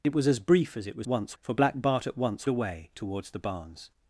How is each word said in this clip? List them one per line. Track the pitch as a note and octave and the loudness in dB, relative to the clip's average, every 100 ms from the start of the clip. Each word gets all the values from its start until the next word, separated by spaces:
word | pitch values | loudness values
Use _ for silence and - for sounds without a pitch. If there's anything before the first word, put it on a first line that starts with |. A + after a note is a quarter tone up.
It | D3+ | 2
was | D3 C#3 | 2 4
as | B2 | 2
brief | G2 F3+ D#3 A#2 | 6 6 6 -4
as | G2+ | -8
it | |
was | A2 A2+ | -8 -2
once, | B2 G#2 - | -2 -2 -8
for | - | -4
Black | A#2+ C#3 C3+ | 4 4 4
Bart | C3+ C3 C3 | 0 0 -2
at | - | -2
once | B2 G#2 - | -2 0 -2
away | B2 G#2+ E2 E2 | 0 -2 -6 -14
towards | - G2+ G2 - | -10 -6 -6 -6
the | - | -8
barns. | G2+ F#2 E2 E2 - _ | -6 -6 -10 -18 -20 _